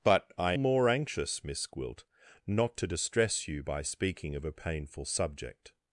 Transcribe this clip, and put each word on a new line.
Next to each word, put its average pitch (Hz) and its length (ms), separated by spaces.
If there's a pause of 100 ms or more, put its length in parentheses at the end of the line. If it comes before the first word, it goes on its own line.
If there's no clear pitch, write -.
"But 98 340
I 90 180
more 131 340
anxious, 123 540
Miss 71 220
Gwilt, 64 380 (440)
not 110 300
to 95 100
distress 104 600
you 73 160
by 73 180
speaking 85 540
of 71 100
a 78 60
painful 76 540
subject." 71 680 (180)